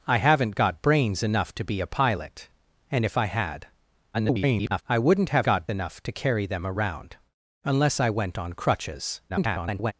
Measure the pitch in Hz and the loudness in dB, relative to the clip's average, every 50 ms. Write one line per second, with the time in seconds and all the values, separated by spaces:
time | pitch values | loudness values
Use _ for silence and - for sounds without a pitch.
0 | _ - 127 107 95 143 156 139 127 110 101 - 117 95 87 - - 143 151 151 | _ 2 2 4 6 4 4 4 2 -2 2 2 2 2 0 0 2 2 4 4
1 | 127 107 98 - 120 107 110 107 87 - - - 104 - 107 98 90 - - - | 2 0 0 -2 0 0 0 0 0 -2 -6 -8 -4 -4 -2 -2 -2 -4 0 2
2 | 135 123 104 87 - - _ - - _ _ _ _ _ _ _ _ _ 143 123 | 2 2 2 -2 -4 -10 _ -20 -20 _ _ _ _ _ _ _ _ _ -2 0
3 | 113 107 - 123 110 95 - 113 101 82 73 71 - - _ _ _ _ _ _ | 0 0 0 0 -2 0 -2 -2 -4 -4 -6 -10 -14 -18 _ _ _ _ _ _
4 | _ _ - 113 110 110 127 101 117 139 120 101 104 - 101 90 _ - 123 117 | _ _ -4 -2 0 0 0 2 2 2 2 2 0 -2 -4 -4 _ 0 0 2
5 | 117 147 190 190 196 - - 135 113 120 107 92 - - 107 95 90 82 - - | 4 4 4 4 2 2 2 2 2 2 0 0 0 -4 -4 -4 -4 -6 -8 -8
6 | _ - - - - 139 120 107 101 92 101 87 85 95 95 101 107 98 80 69 | _ -10 -8 -2 -2 0 0 0 0 -2 -4 -4 -4 -4 -2 -2 -2 -2 -4 -6
7 | - - - _ _ _ _ _ _ _ _ _ _ 143 135 135 147 147 - - | -12 -16 -20 _ _ _ _ _ _ _ _ _ _ 0 2 4 2 2 2 2
8 | 131 117 101 110 104 92 - - 87 85 87 - - 143 113 - - - 78 73 | 0 0 2 0 -2 -2 -4 -6 -8 -8 -8 -2 0 0 0 0 -2 -10 -10 -8
9 | - - - - _ _ 92 - - 113 92 85 85 - 104 95 104 113 - | -10 -10 -10 -12 _ _ -4 -2 0 0 -2 -2 -4 -4 -4 -2 -4 -4 -4